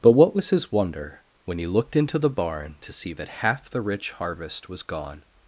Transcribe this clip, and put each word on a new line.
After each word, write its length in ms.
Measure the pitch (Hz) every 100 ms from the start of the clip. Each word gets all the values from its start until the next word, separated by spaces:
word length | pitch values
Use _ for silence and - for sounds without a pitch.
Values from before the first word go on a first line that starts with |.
But 120 | 117
what 200 | 120 170
was 160 | 202 -
his 220 | 180 -
wonder 500 | 104 92 76 73 - _ _
when 140 | - 85
he 80 | 85
looked 280 | 101 117
into 220 | 151 147 156
the 120 | 143
barn 480 | 131 85 78 73 73
to 120 | -
see 200 | - 90
that 280 | 78 80 -
half 260 | 110 139 -
the 120 | 131
rich 320 | 101 101 -
harvest 560 | - 87 82 80 - -
was 140 | 90
gone! 420 | - 80 76 78 _ _